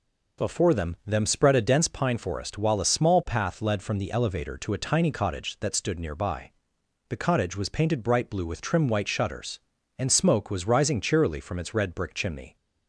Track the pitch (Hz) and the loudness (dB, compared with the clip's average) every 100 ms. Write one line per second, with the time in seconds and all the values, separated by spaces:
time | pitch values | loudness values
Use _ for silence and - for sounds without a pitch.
0 | _ _ _ _ 113 - 170 123 85 85 | _ _ _ _ -6 2 4 4 0 -6
1 | 104 107 107 - 143 135 110 135 165 - | -2 0 0 4 4 4 4 2 2 -2
2 | 131 117 92 65 - 107 107 107 82 - | -2 -2 -4 -6 -8 -2 0 2 0 2
3 | 160 180 - 117 95 - 107 101 - 101 | 4 4 2 -2 -2 -2 -2 -2 -2 -4
4 | 95 113 117 90 71 67 - 98 - 156 | -2 0 0 -2 -6 -8 -4 -4 0 2
5 | 170 - 98 71 - - 104 - 113 85 | 2 0 -2 -2 -10 -6 -4 -4 -4 -6
6 | 82 73 101 71 - _ _ _ _ _ | -6 -4 -4 -4 -10 _ _ _ _ _
7 | _ 123 - 170 87 98 98 - 160 147 | _ -4 0 2 0 -4 -4 0 0 0
8 | 113 120 117 98 85 82 - 170 139 107 | 2 0 0 -6 -4 -6 -2 0 2 0
9 | 101 - 107 64 - - _ _ _ - | 0 -2 -2 -4 -12 -14 _ _ _ -6
10 | 131 - 185 113 - 98 92 123 151 120 | 0 2 4 4 2 -4 2 4 4 0
11 | - 156 127 73 - 90 85 110 98 82 | 2 2 2 -2 -6 -8 -2 -2 -2 -4
12 | 87 - 101 71 67 _ _ _ | -6 -4 -6 -6 -12 _ _ _